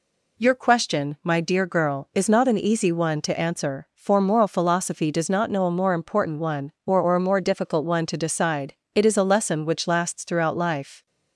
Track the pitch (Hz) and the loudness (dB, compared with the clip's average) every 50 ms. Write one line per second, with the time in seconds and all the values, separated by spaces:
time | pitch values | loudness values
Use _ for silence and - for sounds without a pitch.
0 | _ _ _ _ _ _ _ _ 220 247 254 254 - - 240 240 - - 175 147 | _ _ _ _ _ _ _ _ 2 2 2 _ 4 2 4 4 2 -2 -2 -2
1 | 143 143 147 _ _ 175 165 170 165 - 180 185 190 170 - 170 160 147 139 135 | -2 -2 -6 _ _ 0 0 0 0 0 0 0 0 0 0 0 0 0 -2 -4
2 | 139 _ _ 196 185 - 208 226 262 269 220 185 - 202 226 220 - 175 170 165 | -8 _ _ -2 2 4 4 4 4 2 2 0 2 0 0 2 0 0 0 0
3 | 170 160 156 156 - - - - 165 165 170 - - 147 135 143 156 _ _ _ | 0 0 0 -2 -4 -4 -4 -2 -2 -4 -4 -4 -4 -6 -6 -8 -12 _ _ _
4 | - - 202 202 196 190 208 233 214 190 - 190 170 175 170 185 - - 170 - | -2 0 2 2 4 2 4 2 2 2 0 0 0 2 0 0 -2 -4 -4 -2
5 | 170 151 147 165 160 - 190 196 226 - 202 196 185 175 175 180 190 190 180 165 | -2 -2 -2 -2 -2 0 0 -2 0 -2 -2 0 0 0 0 0 0 0 0 -2
6 | 160 - - 208 - 160 156 147 165 160 151 143 139 147 _ _ _ - 190 185 | -4 -2 -2 -2 -2 -2 -4 -4 -4 -4 -4 -4 -6 -10 _ _ _ 0 2 2
7 | 165 175 180 180 185 185 196 196 175 190 190 - 180 _ - 160 139 165 175 165 | 2 2 2 2 2 2 0 0 0 0 -2 -2 -2 _ -2 -2 0 0 -2 -2
8 | 165 - - 151 165 156 - - 185 165 156 143 139 143 _ _ _ _ _ 208 | -2 -4 -4 -6 -4 -4 -2 -2 0 0 0 -4 -6 -10 _ _ _ _ _ 2
9 | 214 220 208 214 190 190 196 220 - - 175 151 156 156 160 - - - 170 170 | 2 4 4 2 2 4 2 2 2 0 -2 -2 -2 -2 -2 -2 0 0 0 0
10 | 175 170 - - - - 180 170 165 160 - 170 175 170 160 139 139 - - - | 0 -4 -8 -12 -8 -4 -2 0 0 0 0 -2 -2 -2 -2 -4 -6 -12 -18 -20
11 | _ _ _ _ _ _ _ | _ _ _ _ _ _ _